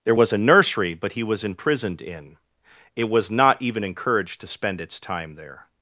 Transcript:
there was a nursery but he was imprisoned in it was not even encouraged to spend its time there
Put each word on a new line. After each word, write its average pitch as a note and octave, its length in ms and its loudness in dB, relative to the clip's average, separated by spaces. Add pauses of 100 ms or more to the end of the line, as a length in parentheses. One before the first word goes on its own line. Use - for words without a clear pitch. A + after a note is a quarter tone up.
there A2+ 120 4
was A2+ 200 6
a G#2+ 60 0
nursery A2 560 4
but G2 200 -6
he A#2 100 -4
was G#2+ 200 -4
imprisoned G#2 560 -4
in D2+ 360 -14 (640)
it A#2 100 -2
was G#2+ 220 2
not C3 320 4
even A2+ 220 -4
encouraged F#2 560 -4
to - 80 -14
spend G2 320 -6
its - 180 -12
time E2 380 -10
there C#2+ 320 -20 (140)